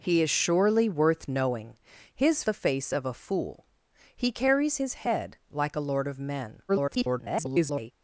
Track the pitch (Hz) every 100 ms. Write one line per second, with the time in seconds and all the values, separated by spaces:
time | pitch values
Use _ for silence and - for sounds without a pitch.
0 | - 170 156 - - 175 208 220 226 151
1 | 156 160 - 131 131 120 113 - _ -
2 | - - 294 311 - 208 156 135 - 156
3 | 127 120 - 196 90 - _ _ _ _
4 | - - 247 - 262 277 294 - 269 -
5 | 247 180 95 - _ 131 147 151 143 139
6 | 139 135 139 143 113 - - 196 139 254
7 | 240 127 120 - 151 135 147 143 117 _